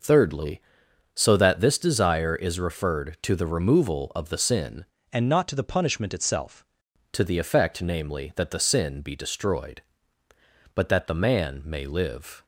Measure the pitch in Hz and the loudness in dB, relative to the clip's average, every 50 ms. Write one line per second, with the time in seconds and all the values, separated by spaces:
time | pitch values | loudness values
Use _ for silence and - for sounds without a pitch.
0 | - - 151 147 117 80 78 73 76 76 85 - _ _ _ _ _ _ _ _ | 4 6 6 6 6 4 0 -6 -6 -6 -8 -10 _ _ _ _ _ _ _ _
1 | _ _ _ - - 117 104 92 98 92 90 - 101 143 - - - 175 147 113 | _ _ _ 0 4 4 6 8 6 6 6 4 2 2 2 2 0 0 2 4
2 | 98 87 82 80 82 80 82 - 92 90 85 90 90 85 - - - 90 82 73 | 2 2 2 2 0 -2 -2 -2 -2 -4 -2 -2 -4 -4 -4 -2 -2 0 0 -2
3 | 71 73 82 _ - - 98 85 90 78 82 85 87 104 143 180 156 98 78 71 | -4 -8 -10 _ -2 -2 0 0 0 -2 0 0 4 4 4 4 4 2 -2 -4
4 | 69 - - 87 85 - - - - - 123 104 73 58 53 62 - _ _ _ | -6 -6 -6 -8 -6 -6 -4 -2 0 0 0 0 -2 -6 -10 -14 -18 _ _ _
5 | _ _ - 117 120 127 151 180 190 - 143 135 123 - - 185 180 139 - - | _ _ -4 -2 0 2 2 0 0 -2 -4 -6 -6 -2 -2 0 0 0 -2 -2
6 | 110 98 - 87 - - 110 80 65 - - - _ _ _ _ _ _ _ _ | -4 -6 -4 -4 -2 -2 -2 -2 -4 -8 -16 -20 _ _ _ _ _ _ _ _
7 | _ _ - - 104 87 90 85 82 - - 147 95 80 - - 90 85 85 80 | _ _ -2 0 0 2 2 -2 0 2 2 2 2 2 0 -4 -4 -2 -2 -4
8 | 76 76 73 71 69 71 - - 87 - - 90 - - - 127 87 71 67 71 | -4 -6 -6 -6 -8 -6 -4 -4 -4 -4 -2 -2 0 2 2 2 0 -2 -6 -8
9 | 76 - 69 - 69 - - - - 101 90 69 - 71 - - _ _ _ _ | -10 -10 -10 -8 -8 -10 -8 -4 -2 -2 -2 -2 -4 -10 -16 -18 _ _ _ _
10 | _ _ _ _ _ _ _ _ _ _ _ _ _ _ _ - 92 - 98 90 | _ _ _ _ _ _ _ _ _ _ _ _ _ _ _ -2 0 2 2 2
11 | - - 80 82 95 120 131 104 80 69 69 67 67 80 78 73 67 69 73 87 | 2 0 -2 0 2 2 2 2 0 -2 -6 -10 -8 -8 -6 -6 -6 -4 -2 -2
12 | 90 69 60 67 - - - - _ | -2 -2 -4 -10 -14 -18 -20 -20 _